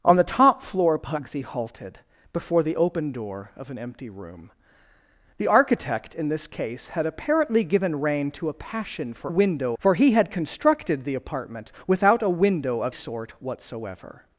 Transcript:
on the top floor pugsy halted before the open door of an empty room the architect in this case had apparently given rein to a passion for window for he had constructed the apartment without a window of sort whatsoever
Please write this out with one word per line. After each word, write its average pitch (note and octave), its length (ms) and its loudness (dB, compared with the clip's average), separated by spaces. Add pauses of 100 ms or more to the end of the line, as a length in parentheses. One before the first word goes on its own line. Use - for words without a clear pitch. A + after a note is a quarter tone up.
on F3+ 120 8
the F3+ 80 4
top B3+ 400 4
floor E3+ 340 2
pugsy D3 460 -6
halted A2+ 560 -8 (340)
before E3+ 300 2
the D#3 120 -2
open E3 360 0
door G2+ 440 -8
of C3 140 -12
an C3 80 -10
empty A#2+ 320 -10
room F2+ 420 -14 (880)
the G3+ 100 -2
architect A3 680 2
in D#3 140 -4
this D3+ 180 -4
case B2+ 420 -8
had D#3 160 -4
apparently A#3 580 0
given F3 360 0
rein C#3+ 320 0
to D#3+ 180 -6
a D3 40 -6
passion E3 600 -8
for - 180 -8
window E3 520 0
for F#3+ 160 4
he A#3+ 180 6
had G#3+ 180 4
constructed E3 760 0
the C3+ 120 -2
apartment A#2 560 -8 (140)
without G3+ 360 4
a G3+ 80 2
window D#3+ 520 2
of B2 140 -2
sort A2+ 400 -10 (100)
whatsoever A2+ 840 -10 (140)